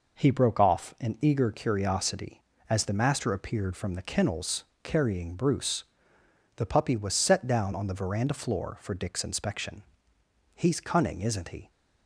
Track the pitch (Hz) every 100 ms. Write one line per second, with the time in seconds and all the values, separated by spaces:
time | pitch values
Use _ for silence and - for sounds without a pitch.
0 | _ - 143 127 123 - 101 87 - -
1 | 120 - 151 139 117 - 117 101 95 95
2 | - 95 - - _ _ _ 110 - 101
3 | 127 143 - 101 - 113 95 90 101 90
4 | - - 170 80 - - - _ - 165
5 | 131 92 85 90 139 117 - - - _
6 | _ _ _ _ _ - 113 151 - 117
7 | 101 - - 190 123 120 98 95 104 92
8 | 95 104 127 - - 92 85 - - 95
9 | 90 - 85 - 104 - - - - _
10 | _ _ _ _ _ - 175 156 - 170
11 | 107 - 107 101 87 - - _ _ _